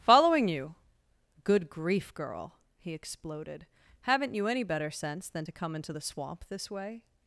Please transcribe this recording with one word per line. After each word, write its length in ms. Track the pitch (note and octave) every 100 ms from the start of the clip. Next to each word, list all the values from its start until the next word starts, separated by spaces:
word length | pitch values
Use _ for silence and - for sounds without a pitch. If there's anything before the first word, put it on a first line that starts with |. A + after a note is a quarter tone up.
"Following 460 | - B3+ E4 D#4+ G#3+
you. 260 | D3+ D3 - _ _ _ _ _ _
Good 260 | - G3+ D#3
grief, 420 | - E3 G3 -
girl," 420 | - C3+ F2 E2 _ _ _
he 140 | F3+
exploded, 720 | D#3+ - - D#3+ D3+ D#3 D3 E3 _ _ -
"haven't 320 | - C4+ C#4
you 140 | G#3+ G3+
any 160 | B3+
better 260 | G3 D#3 D3+
sense 400 | - D3+ D3+ -
than 160 | E3
to 80 | D#3
come 240 | - E3
into 180 | D#3 D3+
the 80 | D3+
swamp 440 | - - C#3 F3 -
this 220 | G3 -
way?" 340 | G3 G3 A3+ _ _